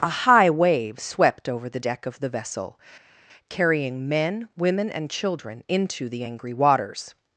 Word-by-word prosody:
A -, -, +3 dB
high 235 Hz, -8 st, +7 dB
wave 155 Hz, -10 st, +2 dB
swept -, -, +1 dB
over 125 Hz, -1 st, -5 dB
the 130 Hz, -, -7 dB
deck 125 Hz, -1 st, -5 dB
of 130 Hz, +1 st, -9 dB
the 135 Hz, -, -3 dB
vessel, 115 Hz, -2 st, -8 dB, 0.7 s
carrying 145 Hz, -7 st, 0 dB
men, 160 Hz, +10 st, -1 dB
women 180 Hz, +4 st, 0 dB
and 155 Hz, -6 st, -7 dB
children 140 Hz, -, -5 dB
into 185 Hz, -7 st, -2 dB
the 120 Hz, +1 st, -8 dB
angry 120 Hz, 0 st, -9 dB
waters. 140 Hz, +2 st, +1 dB
140 Hz, 155 wpm, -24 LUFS, 120-175 Hz, 0.7 s, high